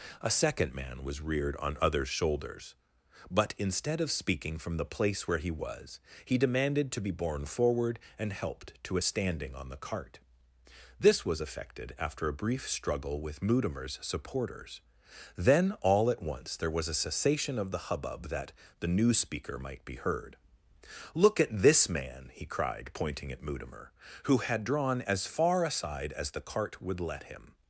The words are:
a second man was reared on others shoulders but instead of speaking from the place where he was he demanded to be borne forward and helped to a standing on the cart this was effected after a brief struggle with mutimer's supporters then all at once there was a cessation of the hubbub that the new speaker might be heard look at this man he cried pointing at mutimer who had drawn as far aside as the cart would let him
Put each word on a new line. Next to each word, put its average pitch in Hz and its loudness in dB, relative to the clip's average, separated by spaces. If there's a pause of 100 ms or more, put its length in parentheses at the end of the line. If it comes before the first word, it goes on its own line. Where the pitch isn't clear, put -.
(200)
a 113 -2
second 104 2
man 65 -8
was 69 -4
reared 73 0
on 73 -2
others 73 2
shoulders - -2 (540)
but 104 2
instead 143 -2
of 160 0
speaking 80 -2
from 85 -4
the - -4
place 104 0
where 85 0
he 87 -2
was 62 -8 (240)
he 127 2
demanded 139 2
to 107 -4
be 98 0
borne 80 -2
forward 120 2 (180)
and 104 -4
helped - -8
to 92 -2
a 90 2
standing 80 -2
on 67 -10
the 67 -10
cart - -8 (800)
this 208 6
was 80 0
effected - -8
after 78 -2
a 73 0
brief 117 -2
struggle 73 -2
with 76 -6
mutimer's 98 0
supporters - -6 (540)
then 156 6 (100)
all 101 6
at - -2
once - -6
there 82 -2
was 80 0
a 80 -4
cessation 139 0
of 95 -2
the - -6
hubbub 71 -4
that 71 -4 (300)
the 85 0
new 110 4
speaker - -2
might 65 -10
be 65 -10
heard 76 -4 (760)
look 190 6
at 107 2
this 151 8
man 65 -6
he 73 -10
cried 60 -4
pointing 71 -4
at 67 -8
mutimer - -8 (320)
who 135 6
had 113 0
drawn 131 0
as 98 -2
far 175 4
aside 76 -4
as 73 -6
the 76 -6
cart - -4
would 90 -2
let 80 -4
him - -16 (140)